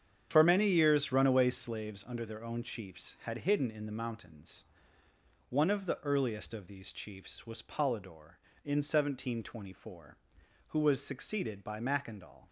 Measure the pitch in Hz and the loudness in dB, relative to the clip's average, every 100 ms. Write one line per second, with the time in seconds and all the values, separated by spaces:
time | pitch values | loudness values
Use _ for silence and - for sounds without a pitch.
0 | _ _ _ 156 160 185 208 175 147 147 | _ _ _ 6 8 6 4 6 6 4
1 | - 131 135 131 127 120 - 110 107 104 | 4 4 6 6 4 2 -4 -4 -6 -8
2 | - 120 110 110 117 117 117 - 98 - | -8 -6 -6 -6 -4 -4 -4 -8 -10 -10
3 | - - - 117 110 202 123 107 107 107 | -16 -10 -6 -2 0 2 0 -4 -6 -4
4 | 117 117 87 76 80 - - _ _ _ | -4 -6 -12 -18 -16 -16 -18 _ _ _
5 | _ _ _ _ _ 127 165 208 185 - | _ _ _ _ _ 2 2 2 -2 -2
6 | 147 143 127 107 - 110 92 98 92 - | 0 2 2 -2 -6 -8 -8 -10 -10 -10
7 | - 95 90 - - 113 - - 143 113 | -10 -10 -10 -12 -8 -10 -8 -2 0 0
8 | 92 80 76 - _ _ 147 147 143 151 | -6 -16 -18 -20 _ _ -2 0 4 2
9 | 147 135 131 117 104 113 98 92 110 87 | 2 -2 -2 -4 -4 -8 -10 -10 -12 -14
10 | 76 - _ - _ _ _ 156 151 135 | -16 -20 _ -20 _ _ _ 2 4 4
11 | - 131 - 214 127 98 107 107 123 143 | 0 -4 -4 -2 -2 -4 -6 -4 -2 -2
12 | - 104 80 64 - | -2 -10 -12 -18 -20